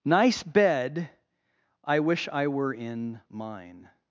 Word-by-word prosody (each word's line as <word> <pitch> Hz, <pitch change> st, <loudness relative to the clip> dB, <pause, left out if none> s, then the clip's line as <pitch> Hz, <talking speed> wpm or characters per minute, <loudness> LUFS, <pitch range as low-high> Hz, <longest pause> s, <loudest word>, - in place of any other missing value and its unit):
Nice 215 Hz, -, +4 dB
bed! 165 Hz, -4 st, +1 dB, 0.7 s
I 145 Hz, +1 st, +2 dB
wish 165 Hz, +3 st, 0 dB
I 145 Hz, 0 st, 0 dB
were 140 Hz, -1 st, -2 dB
in 115 Hz, -1 st, -9 dB
mine." 105 Hz, -5 st, -14 dB
140 Hz, 115 wpm, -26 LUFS, 115-165 Hz, 0.7 s, Nice